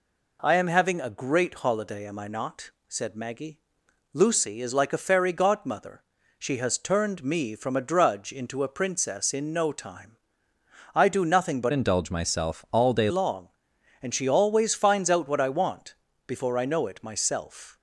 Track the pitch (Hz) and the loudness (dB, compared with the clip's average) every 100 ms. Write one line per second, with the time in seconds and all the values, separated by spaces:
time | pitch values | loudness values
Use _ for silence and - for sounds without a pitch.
0 | _ _ _ _ - 175 180 175 175 175 | _ _ _ _ 2 4 4 2 2 -2
1 | 127 101 131 165 180 - 135 110 107 104 | -6 -6 0 2 2 0 0 0 -4 -10
2 | 104 101 104 110 135 - - _ _ - | -8 -10 -8 -6 -8 -10 -20 _ _ -8
3 | 113 107 113 117 156 151 _ _ _ _ | -8 -6 -10 -10 -14 -16 _ _ _ _
4 | _ 139 220 220 107 107 123 135 139 156 | _ 2 4 4 -2 -6 -2 0 0 -2
5 | - 190 180 175 185 208 135 104 - 98 | 0 2 2 2 2 2 -4 -8 -10 -18
6 | _ _ _ _ - 127 123 - - 196 | _ _ _ _ -6 -4 -2 -4 0 0
7 | 208 180 131 170 120 107 135 135 123 175 | 0 -4 -4 -2 -4 -6 -4 -4 0 4
8 | 151 101 98 131 120 131 139 - 190 175 | 4 2 -10 -10 -8 -4 -4 -2 -4 -2
9 | - 98 - 139 151 165 160 - 104 92 | -4 -4 -4 -4 -4 -2 -2 -4 -12 -16
10 | 101 _ _ _ _ _ _ - - 151 | -20 _ _ _ _ _ _ -20 -4 2
11 | 190 196 165 185 175 135 120 143 110 92 | 4 4 4 2 2 -2 0 2 4 2
12 | 82 87 82 - 80 - - 113 127 117 | 2 -4 -2 -2 -2 -4 -2 4 4 4
13 | 107 180 180 95 87 _ _ _ _ _ | 2 2 0 -4 -12 _ _ _ _ _
14 | 127 - 131 151 208 220 220 - 202 202 | -8 -4 2 4 4 2 0 2 2 2
15 | 180 175 143 143 135 143 175 92 - _ | 2 0 2 0 0 0 -2 -4 -16 _
16 | _ _ - 123 127 123 127 160 110 92 | _ _ -10 -4 -2 0 0 -2 -2 -6
17 | 110 104 - 127 80 - - _ | -10 -4 -2 -4 -8 -18 -20 _